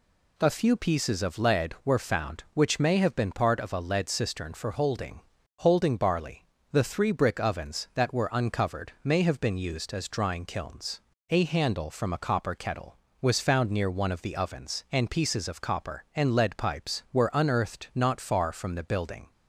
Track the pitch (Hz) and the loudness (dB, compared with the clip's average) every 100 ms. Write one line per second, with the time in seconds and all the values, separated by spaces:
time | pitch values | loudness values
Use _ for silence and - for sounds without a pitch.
0 | _ _ _ _ 156 - 226 247 - 151 | _ _ _ _ 0 2 2 2 2 0
1 | - 95 92 95 117 95 82 - 135 127 | 0 -2 -2 0 2 2 0 -4 0 0
2 | - 92 - - - - 147 - 151 190 | 2 -2 -2 -10 -6 2 2 4 2 4
3 | 190 - 104 - 117 117 113 92 87 98 | 2 2 -2 2 2 2 -2 -6 -2 -2
4 | 95 - 117 - 80 - 117 117 147 113 | -2 -2 -4 -4 -10 -6 -6 -2 -2 -2
5 | 76 - _ _ _ _ 170 175 170 117 | -8 -12 _ _ _ _ 4 6 4 2
6 | 101 85 78 - _ _ _ 143 123 - | 2 0 -4 -14 _ _ _ 2 2 2
7 | 214 175 123 - 110 90 73 - - - | 0 4 2 4 -2 -2 -6 -8 -6 -2
8 | 120 123 104 120 120 - 101 78 - - | 0 0 0 0 -2 0 -2 -2 -14 -8
9 | 135 160 175 139 120 92 90 95 - 101 | 0 2 2 2 0 0 -4 -4 -6 -6
10 | - - 101 87 85 104 80 - - - | -6 -2 -2 -2 -6 -8 -8 -10 -8 -10
11 | _ _ _ 170 170 165 143 90 76 - | _ _ _ 2 2 2 2 0 -4 -4
12 | 98 87 - 92 - 87 - - - - | -4 -2 0 -2 -2 -6 -6 -6 -10 -20
13 | _ _ 131 - - 131 113 104 98 92 | _ _ 0 2 4 4 4 2 0 0
14 | 95 87 101 87 92 67 65 - - 135 | -2 -2 -4 -4 -4 -6 -10 -10 -2 -2
15 | 120 - 151 113 90 85 - 92 - - | 0 0 0 -2 -4 -8 -4 -4 -4 -12
16 | - - 139 120 107 - 107 71 - - | -8 0 2 4 2 0 -4 -4 -6 -8
17 | _ 127 117 143 156 120 107 - - 127 | _ 2 2 2 2 2 0 -6 -8 0
18 | 127 123 - 101 82 - 98 85 80 101 | 0 0 0 0 0 -2 -6 -6 -2 -2
19 | 85 57 60 _ | -2 -10 -16 _